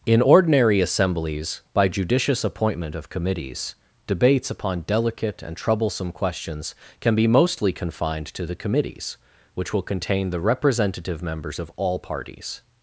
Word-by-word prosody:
In 115 +1 +6
ordinary 135 - +7
assemblies, 85 -4 0
by 100 -1 +4
judicious 120 +8 +1
appointment 85 -8 -2
of 80 +1 -9
committees, 85 -8 -4 0.3
debates 130 +7 +3
upon 95 -8 -4
delicate 110 -1 -1
and 80 +1 -9
troublesome 105 -5 -1
questions 80 -4 -5 0.3
can 115 -2 +3
be 110 +1 +4
mostly 125 - +4
confined 80 -2 -4
to 90 - -6
the 90 +2 -6
committees, - - -3 0.4
which 90 +2 -5
will 105 - +1
contain 95 +1 -2
the 90 -1 -3
representative 100 - 0
members 80 -3 -6
of - - -6
all 90 0 -1
parties. - - -8
95 Hz, 140 wpm, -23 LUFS, 85-115 Hz, 0.4 s, ordinary